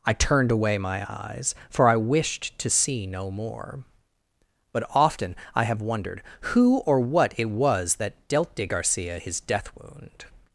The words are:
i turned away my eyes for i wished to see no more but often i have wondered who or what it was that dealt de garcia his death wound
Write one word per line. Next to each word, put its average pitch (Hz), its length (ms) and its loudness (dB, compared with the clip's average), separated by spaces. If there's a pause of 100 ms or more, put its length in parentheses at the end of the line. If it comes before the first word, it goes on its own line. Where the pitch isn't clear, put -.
i 113 80 2
turned 127 380 2
away 107 260 2
my 95 300 -4
eyes - 460 -8 (160)
for 131 180 4
i 113 80 6
wished 123 640 0
to - 100 -4
see 120 360 0
no 95 240 -6
more 110 540 -8 (920)
but 120 220 -4
often 143 400 2 (180)
i 117 120 2
have 110 160 -2
wondered 104 420 -6 (180)
who 247 380 4
or 139 200 4
what 131 380 2
it 113 120 -2
was 104 460 0
that 107 200 -6 (120)
dealt 156 280 0
de 107 100 -2
garcia 87 540 -2
his 90 240 -8
death - 340 -4
wound - 520 -20 (280)